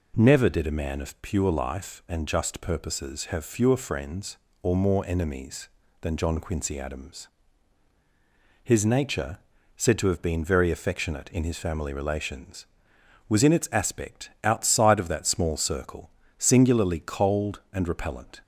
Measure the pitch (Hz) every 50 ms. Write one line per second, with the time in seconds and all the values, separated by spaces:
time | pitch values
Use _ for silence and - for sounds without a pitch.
0 | _ _ - 110 110 123 147 139 123 92 - 85 76 76 76 76 71 69 69 71
1 | 69 - - _ - - - 98 95 95 82 71 62 62 73 95 - - - -
2 | _ - 90 82 78 - - 82 - - - - - - 85 80 - 80 - -
3 | 73 67 69 78 - - - 82 76 - - - 120 131 131 127 127 - 76 71
4 | 69 71 82 95 104 - - _ _ _ _ _ - 90 90 92 98 101 98 98
5 | - - 90 90 85 76 69 67 67 - - - - _ _ _ _ _ _ _
6 | - 87 80 76 - 82 80 80 - - 98 76 - - 76 69 67 65 67 65
7 | 65 65 - - - _ _ _ _ _ _ _ _ _ _ _ _ _ _ _
8 | _ _ _ _ _ _ _ _ _ _ _ _ _ - 120 107 101 107 120 135
9 | 143 131 - - 69 65 92 - _ _ _ _ _ _ _ - - - 110 92
10 | - 98 87 - - 87 82 82 78 76 95 90 90 85 80 - - 98 87 -
11 | - - 78 69 - - - 92 80 85 82 - - 85 78 78 73 71 69 69
12 | 71 76 76 76 - - - 67 65 - - - - _ _ _ _ _ _ _
13 | _ _ _ _ _ - 110 104 123 151 165 160 - - - 107 - - - -
14 | 71 - - _ - - _ _ - 107 113 - - - - - 110 107 110 104
15 | 92 82 82 76 - - - - 87 80 78 - - - 82 67 64 - - -
16 | - - _ _ _ _ _ _ - - 127 123 131 123 123 113 101 90 87 78
17 | - - - - 101 98 101 101 101 104 95 - _ _ - 95 90 82 82 -
18 | - 82 67 62 64 - - - _